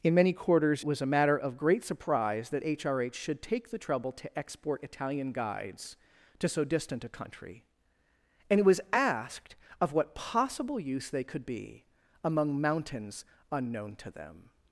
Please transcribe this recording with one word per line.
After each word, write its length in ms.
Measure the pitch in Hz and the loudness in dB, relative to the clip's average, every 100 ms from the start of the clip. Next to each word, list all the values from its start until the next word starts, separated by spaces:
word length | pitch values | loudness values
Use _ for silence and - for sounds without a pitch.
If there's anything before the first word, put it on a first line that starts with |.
In 120 | 165 | 6
many 180 | 170 185 | 6 6
quarters 500 | 180 - 165 151 147 | 4 4 6 6 2
was 160 | 147 143 | 0 -2
a 60 | 135 | 2
matter 300 | 143 147 147 | 4 4 4
of 200 | 139 123 | 0 0
great 280 | 151 226 | 2 2
surprise 640 | - - - 139 107 107 117 | 0 -8 0 2 2 -2 -2
that 160 | 143 | -4
H 220 | 156 151 147 | -2 -2 -2
R. 140 | 131 | 0
H. 140 | 123 | -2
should 280 | - - 147 | -4 -6 -6
take 260 | - 233 - | -2 -4 -4
the 80 | 226 | -10
trouble 340 | - 131 131 | -2 -2 -2
to 260 | - - - | -8 -10 -8
export 440 | - - 151 139 | -10 -8 -4 -4
Italian 500 | 143 - 135 143 135 | -6 -6 -4 -2 -4
guides 640 | 127 110 101 101 - - - _ _ _ _ | -4 -4 -4 -8 -12 -16 -18 _ _ _ _
to 100 | 175 | -2
so 160 | - | 0
distant 400 | 139 160 - 123 | 0 -2 -2 -8
a 40 | 120 | -10
country, 560 | - 113 - 87 107 _ _ _ _ _ _ _ _ _ | -12 -14 -14 -16 -18 _ _ _ _ _ _ _ _ _
and 100 | 202 | 6
it 60 | |
was 160 | 190 185 - | 8 6 4
asked 640 | 233 269 117 123 - - - - - | 2 2 0 -6 -14 -18 -20 -20 -2
of 100 | 170 | 2
what 220 | 151 - | 2 0
possible 640 | - - 233 262 - 254 269 | -4 -2 0 0 -4 -6 -4
use 320 | 139 131 - | -4 -6 -4
they 120 | 139 | -6
could 220 | 127 156 | -4 -8
be 400 | 123 113 104 110 _ _ _ _ | -6 -8 -8 -16 _ _ _ _
among 340 | 160 156 151 143 | 0 2 2 2
mountains 640 | 151 160 151 123 104 - - _ _ | 0 0 -4 -8 -10 -12 -18 _ _
unknown 440 | 143 123 113 104 104 | -4 -4 -6 -8 -12
to 120 | 101 | -14
them. 400 | - 76 82 - _ _ | -14 -16 -16 -20 _ _